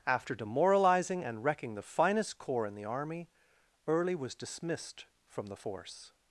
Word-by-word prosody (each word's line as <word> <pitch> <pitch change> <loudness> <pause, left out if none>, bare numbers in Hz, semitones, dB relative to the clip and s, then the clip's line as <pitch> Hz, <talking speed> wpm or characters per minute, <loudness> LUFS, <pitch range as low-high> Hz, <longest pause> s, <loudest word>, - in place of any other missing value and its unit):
After 130 +2 +1
demoralizing 180 - +4
and 115 -3 -7
wrecking 150 -6 -1
the 100 - -8
finest 200 +6 +2
corps 120 -5 -1
in 100 0 -8
the 105 0 -10
army, 155 +9 -5 0.6
Early 175 +4 +2
was 130 -8 -7
dismissed - - -7 0.2
from - - -8
the 100 - -10
force. - - -11
145 Hz, 150 wpm, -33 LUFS, 115-180 Hz, 0.6 s, demoralizing